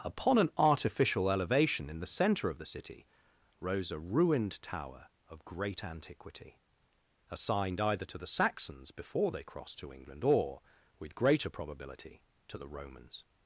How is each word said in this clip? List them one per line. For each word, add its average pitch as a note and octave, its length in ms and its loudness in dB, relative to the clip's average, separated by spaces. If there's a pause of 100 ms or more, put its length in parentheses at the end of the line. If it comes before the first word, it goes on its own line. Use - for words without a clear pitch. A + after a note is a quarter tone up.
Upon B3 360 4
an E3+ 180 6
artificial C#3 720 4
elevation F#2+ 600 2
in D#2+ 100 -6
the F2 80 -4
centre F#3+ 420 2
of D#2 80 -4
the C#2 80 -10
city - 400 -12 (540)
rose F2+ 320 0
a D#2+ 80 -4
ruined A2+ 640 2
tower C#2 460 -8 (220)
of D#2 160 -16
great F#2+ 380 -6
antiquity, - 760 -12 (720)
assigned G2 500 -2
either G#2+ 260 0
to - 120 -12
the D#2 80 -10
Saxons - 680 -2
before F3 400 -2
they C#2+ 120 -8
crossed - 360 -12
to C#2 140 -12
England C2+ 300 -12
or F#2+ 380 2 (380)
with - 140 -12
greater C3+ 360 2
probability C#2+ 760 -12 (240)
to - 100 -12
the C#2 100 -10
Romans. C2+ 560 -12 (220)